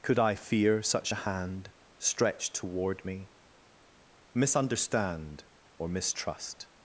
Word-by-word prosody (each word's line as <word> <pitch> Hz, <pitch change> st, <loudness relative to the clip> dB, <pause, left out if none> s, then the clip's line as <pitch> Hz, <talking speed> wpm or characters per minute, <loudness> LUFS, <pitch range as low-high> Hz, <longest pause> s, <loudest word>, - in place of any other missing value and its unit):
"Could 130 Hz, -, +2 dB
I 110 Hz, -3 st, +5 dB
fear 110 Hz, +1 st, +3 dB
such 105 Hz, -, +2 dB
a -, -, -4 dB
hand 95 Hz, 0 st, -5 dB, 0.2 s
Stretched -, -, +2 dB
toward 95 Hz, +1 st, -3 dB
me? 95 Hz, 0 st, -9 dB, 1.0 s
Misunderstand 115 Hz, -, +1 dB, 0.3 s
Or 80 Hz, -, -5 dB
mistrust? 95 Hz, +1 st, -3 dB
95 Hz, 105 wpm, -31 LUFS, 90-110 Hz, 1.0 s, I